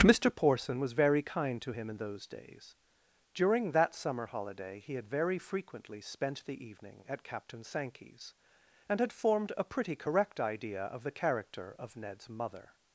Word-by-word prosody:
Mister 235 +4 +10
Porson 135 -3 +3
was 135 -3 -1
very 145 +2 +7
kind 140 -6 -2
to 125 - -5
him 115 -1 -6
in 110 -1 -7
those 100 -2 -7
days. - - -15 0.6
During 200 +1 +4
that 160 +1 +6
summer 120 -7 -3
holiday 100 -1 -8
he 140 - -7
had 120 -5 -6
very 170 +6 +1
frequently 120 - -7
spent 135 +6 -4
the 135 -2 -8
evening 105 -5 -16
at - - -6
Captain 115 -1 -9
Sankey's, 135 0 -8 0.5
and 205 +2 +2
had 245 -1 +3
formed 215 -2 +3
a 195 - 0
pretty 185 - -2
correct 195 +9 +2
idea 110 -2 -2
of - - -9
the - - -3
character - - -2
of - - -12
Ned's 105 0 -11
mother. 115 0 -8
135 Hz, 170 wpm, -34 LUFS, 110-180 Hz, 0.6 s, Mister